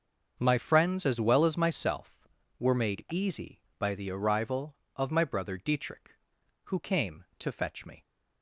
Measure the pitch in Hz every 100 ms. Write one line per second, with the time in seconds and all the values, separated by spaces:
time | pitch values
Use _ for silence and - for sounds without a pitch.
0 | _ _ _ _ 127 123 - 156 175 185
1 | 147 117 110 131 160 160 170 - - 76
2 | - _ _ _ _ _ 123 123 113 101
3 | - 180 202 - - - _ _ 104 98
4 | 98 95 104 107 113 131 151 _ _ -
5 | 135 156 165 98 95 95 - 147 - -
6 | - _ _ _ _ _ - 185 - 180
7 | 101 78 - _ - - - - 82 -
8 | _ _ _ _